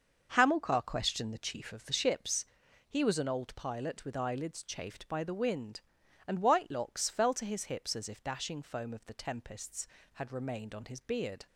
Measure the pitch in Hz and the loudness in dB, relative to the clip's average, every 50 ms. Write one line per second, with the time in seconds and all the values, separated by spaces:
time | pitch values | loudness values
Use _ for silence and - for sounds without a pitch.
0 | _ _ _ _ _ _ - 247 254 269 330 320 - - 139 123 - - - 120 | _ _ _ _ _ _ 6 8 8 8 8 4 4 4 2 2 2 0 -2 0
1 | 107 - - - 120 110 113 113 - - - - - - - 110 - - - - | 0 0 0 0 -2 -2 -4 -4 -6 -8 -8 -8 -10 -10 -12 -12 -4 -2 -2 4
2 | - 262 - - _ - - - - _ _ _ _ _ _ _ _ _ - - | 4 2 2 2 _ -2 -2 -2 -2 _ _ _ _ _ _ _ _ _ 2 4
3 | 294 233 175 151 139 135 131 131 127 - - - - 135 120 120 127 160 139 - | 4 6 4 4 2 2 0 0 -2 -6 -10 -6 -4 -4 -2 -2 -2 -4 -4 -4
4 | - 139 117 127 127 127 123 131 156 165 - - - - - - 87 98 - - | -8 -6 -2 0 0 0 0 -2 -4 -4 -6 -8 -10 -8 -8 -6 -6 -8 -8 -12
5 | - _ 160 156 160 170 180 196 240 247 196 143 117 107 110 - _ _ _ _ | -8 _ -4 -2 -2 -2 -2 0 0 0 0 -2 -4 -8 -12 -14 _ _ _ _
6 | _ _ _ _ - - 190 180 190 240 302 359 - - 143 123 120 - _ - | _ _ _ _ -4 -2 -2 4 8 8 8 8 4 0 -2 -2 -2 -2 _ -2
7 | - - - - 220 247 254 - 226 202 214 196 - - 131 - _ - - 117 | -2 0 2 4 4 4 4 2 -2 -4 -4 -4 -2 -4 -6 -4 _ -4 -4 -4
8 | 104 - 104 - _ 139 131 131 - - 165 147 143 - - 120 117 117 113 110 | -4 -8 -10 -6 _ -6 -4 -4 -4 -4 -4 -6 -6 -6 -6 -4 -4 -4 -6 -10
9 | _ - 110 - - - 123 117 - - 107 107 - - - - - - - - | _ -14 -14 -8 -6 -6 -6 -6 -8 -12 -12 -10 -12 -10 -8 -10 -10 -10 -14 -20
10 | - _ _ - 139 123 131 127 131 135 123 110 110 107 104 107 113 117 127 127 | -20 _ _ -8 -8 -6 -4 -4 -2 -2 -4 -4 -6 -8 -8 -10 -8 -10 -12 -12
11 | _ - 240 247 180 107 95 - - _ _ | _ -2 -2 0 0 -2 -4 -8 -14 _ _